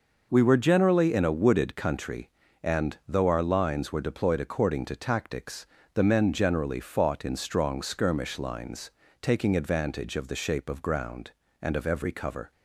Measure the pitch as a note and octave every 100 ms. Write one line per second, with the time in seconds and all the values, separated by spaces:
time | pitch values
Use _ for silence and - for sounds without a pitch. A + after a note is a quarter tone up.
0 | _ _ _ B2 A#2+ C3 C#3 F3+ F#3 F3+
1 | E3 A2 E2 D#2 A#2+ F2+ C#2 - - C#2
2 | - A#1+ A#1+ _ _ _ - D#2+ D2+ -
3 | - F#2+ F#2 E2 E2+ F#2+ F2 D2 - D#2
4 | D2 - F#2+ D#2+ C#2+ - G2+ C#2+ B1 C2+
5 | - A2+ - B1+ - - - _ _ -
6 | G2+ A2 G#2 D#2 F#2+ F2 C#2+ B1+ - -
7 | D#2+ C#2+ C2+ B1+ - - D2 C2+ - -
8 | G2+ D2+ C2 - C2+ A#1 B1 A#1 - _
9 | _ _ - A#2+ G#2+ F2+ D2 E2 D2+ -
10 | A#1+ D#2+ C2 C2+ - D2+ - C#2+ F2 D2+
11 | A#1 B1 - _ _ _ - D2 D2+ E2
12 | F2+ - C#2+ C2 A1+ _